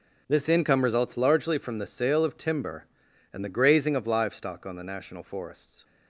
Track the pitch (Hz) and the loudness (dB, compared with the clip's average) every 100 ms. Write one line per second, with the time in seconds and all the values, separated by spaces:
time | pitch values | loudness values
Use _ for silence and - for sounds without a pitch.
0 | _ _ _ 147 143 170 165 135 127 117 | _ _ _ 0 4 2 4 4 4 2
1 | 123 - 127 156 165 156 - 110 101 - | 0 0 2 2 2 -4 -4 -6 -6 -2
2 | 123 156 160 - - 156 90 80 - _ | 0 2 0 -2 -4 -2 -4 -8 -16 _
3 | _ _ _ 98 101 95 135 156 139 139 | _ _ _ -8 -6 2 6 6 4 -2
4 | 107 113 107 - 98 85 98 90 90 98 | 0 0 0 -4 -10 -8 -10 -10 -8 -10
5 | - 92 - 98 85 82 - - _ _ | -10 -14 -8 -8 -8 -12 -20 -20 _ _